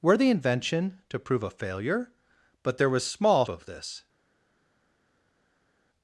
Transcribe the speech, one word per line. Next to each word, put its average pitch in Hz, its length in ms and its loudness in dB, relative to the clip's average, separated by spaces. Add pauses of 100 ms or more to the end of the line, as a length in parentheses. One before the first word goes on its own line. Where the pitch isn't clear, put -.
Were 180 140 6
the 262 140 4
invention 165 680 -2 (100)
to - 100 -8
prove 123 240 -2
a 92 80 -6
failure 113 600 -6 (520)
but 127 160 -4
there 139 100 2
was 127 160 0
small 190 420 2
of 87 180 -12
this. - 380 -16 (2000)